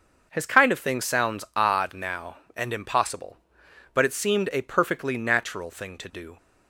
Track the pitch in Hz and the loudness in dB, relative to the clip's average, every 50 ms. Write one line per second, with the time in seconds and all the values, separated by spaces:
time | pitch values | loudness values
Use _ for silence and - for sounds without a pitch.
0 | _ _ _ _ _ _ - 160 - - - 262 277 262 180 - - 139 127 123 | _ _ _ _ _ _ -6 -6 -6 4 6 6 6 6 2 0 0 -2 -2 -2
1 | - - - 123 120 113 107 101 - _ _ 104 107 104 98 95 95 92 95 95 | -2 0 2 2 2 2 -2 -6 -10 _ _ 2 4 4 4 2 0 -2 -6 -8
2 | 95 92 90 87 85 87 - - _ _ - - 120 120 117 107 98 - - 123 | -6 -6 -6 -8 -10 -12 -16 -18 _ _ -8 -6 -4 -4 -4 -6 -6 0 0 0
3 | 117 - - - - 50 - _ _ _ _ _ _ - - - - _ _ 131 | 0 0 -4 -10 -12 -16 -18 _ _ _ _ _ _ -20 -20 -20 -20 _ _ 2
4 | 131 131 - - - 208 208 202 196 - - 135 127 - - - 170 - 170 - | 2 2 0 -2 0 2 2 2 2 0 -2 -4 -4 0 0 0 2 2 -2 -4
5 | - 135 131 117 113 117 117 117 - - - 101 87 85 - - 101 95 92 - | -2 -4 -4 -2 2 2 2 2 2 -2 -8 -8 -8 -10 -10 -12 -12 -12 -12 -14
6 | - 95 - 90 85 82 85 - _ _ _ _ _ | -14 -12 -12 -12 -14 -14 -16 -20 _ _ _ _ _